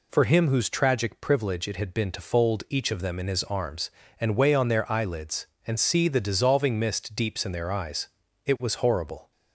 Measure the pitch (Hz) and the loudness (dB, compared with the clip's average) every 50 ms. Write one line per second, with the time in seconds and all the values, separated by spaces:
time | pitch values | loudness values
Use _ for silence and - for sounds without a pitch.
0 | _ _ - 151 127 101 147 175 175 143 131 127 110 - - - 139 131 131 113 | _ _ 2 2 4 6 6 4 4 4 2 2 0 -2 0 2 2 2 2 2
1 | 117 110 - _ - - 143 127 107 98 92 87 - 104 98 101 104 92 - 113 | -2 -4 -4 _ 0 0 2 2 2 -2 -2 -4 -4 -6 -4 -6 -6 -4 -2 -2
2 | 107 95 - - - - - 120 117 113 113 101 - _ 139 135 120 - 107 90 | -2 -2 -4 -8 -6 0 2 4 4 4 2 -2 -4 _ -4 -4 -2 -2 -4 -2
3 | 90 92 87 90 90 98 95 85 - - 101 98 87 71 76 82 - - _ - | -2 -4 -4 -2 -4 -2 -2 -4 -4 -4 -4 -4 -4 -6 -6 -10 -10 -10 _ -20
4 | - - _ _ 117 110 104 104 135 147 147 139 127 120 113 110 - - 110 110 | -20 -20 _ _ -2 0 2 2 4 4 4 2 2 2 2 0 0 0 -2 -2
5 | 113 95 85 80 78 78 - - - _ _ _ _ - 113 113 - - - 170 | -2 -2 -4 -6 -8 -8 -10 -10 -10 _ _ _ _ -6 -4 -2 -2 0 2 2
6 | 170 165 135 127 98 101 98 92 123 127 139 139 143 135 117 107 113 110 98 - | 2 2 0 0 0 0 0 2 4 4 4 4 2 0 2 2 0 0 -2 -4
7 | - - 107 - 117 107 - - - 101 90 85 85 87 98 101 87 78 73 - | -8 -8 -4 -2 -2 -2 -2 -6 -6 -4 -4 -4 -4 -4 -4 -4 -4 -6 -6 -8
8 | - _ _ _ _ _ _ _ _ - 139 - 123 117 - - - 123 113 92 | -8 _ _ _ _ _ _ _ _ -2 -2 0 -2 -6 -4 0 2 2 2 2
9 | 82 73 76 73 - _ _ _ _ _ | -2 -6 -10 -14 -14 _ _ _ _ _